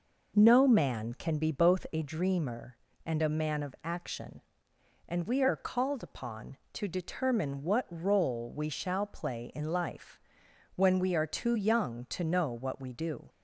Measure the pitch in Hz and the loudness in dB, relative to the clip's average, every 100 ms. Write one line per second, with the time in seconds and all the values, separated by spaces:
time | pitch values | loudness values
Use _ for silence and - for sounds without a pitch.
0 | _ _ _ 202 220 247 269 214 139 117 | _ _ _ 6 8 8 6 6 4 0
1 | 110 120 - 151 156 139 170 185 - 160 | -6 -4 -2 0 0 4 4 4 -2 -6
2 | 147 160 185 185 139 117 120 - _ _ | -4 -2 0 0 -2 -6 -12 -18 _ _
3 | - 156 151 156 156 151 147 - 165 175 | -4 0 0 0 0 -2 -4 -8 -8 -8
4 | - - - - _ _ _ _ _ _ | -8 -10 -10 -14 _ _ _ _ _ _
5 | - 175 170 262 262 - - - 269 277 | -4 -4 0 2 2 0 -4 -2 -2 -4
6 | 262 - 123 110 123 131 _ - 196 180 | -8 -8 -8 -8 -10 -14 _ -8 -4 -4
7 | - - 262 233 143 139 147 226 - 170 | -6 -4 0 0 0 -4 0 0 -2 -4
8 | 180 202 151 117 120 131 151 - 185 190 | 0 2 2 -2 -6 -4 -4 -4 -4 -4
9 | 208 - 143 117 120 - 151 175 156 - | -4 -4 -6 -4 -8 -6 -2 -2 -2 -6
10 | - - _ _ - - _ - 190 185 | -16 -20 _ _ -20 -20 _ 2 4 4
11 | 185 170 156 - 233 233 196 226 147 117 | 2 2 0 -2 0 2 2 2 0 -6
12 | 123 - 160 180 147 120 131 - 131 123 | -8 -4 0 2 0 -2 -6 -4 -8 -4
13 | 165 131 - _ | -4 -4 -10 _